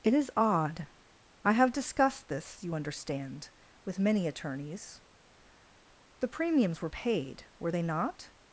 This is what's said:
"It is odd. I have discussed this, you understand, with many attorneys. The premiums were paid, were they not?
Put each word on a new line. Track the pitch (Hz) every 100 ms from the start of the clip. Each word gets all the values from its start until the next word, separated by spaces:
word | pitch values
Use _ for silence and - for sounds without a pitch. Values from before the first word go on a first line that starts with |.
"It | 220
is | 277 277
odd. | - 226 175 156 160 147 - - - - -
I | 202
have | 220 254
discussed | 277 - - 269 - -
this, | - - -
you | 175
understand, | 156 147 - - 139 135 143 - - - -
with | - 185
many | 202 214 170
attorneys. | - 156 135 143 185 - - - - - - - - - - - - - _
The | 254
premiums | - 330 311 190 165
were | 160
paid, | - 240 208 135 - - -
were | 170
they | 175
not? | 170 156 233 - - - -